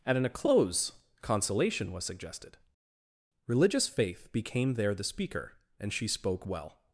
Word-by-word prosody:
At 130 0 +3
an 130 0 +2
close, - - +3 0.2
consolation - - +1
was 90 -1 -6
suggested; 90 0 -9 0.9
religious 190 - +4
faith 90 - -2
became 125 +3 -1
there 100 -3 +1
the 100 - -8
speaker, 185 - -5 0.2
and 105 0 -6
she 110 - -2
spoke 95 -3 -2
well. - - -8
110 Hz, 140 wpm, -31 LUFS, 95-130 Hz, 0.9 s, religious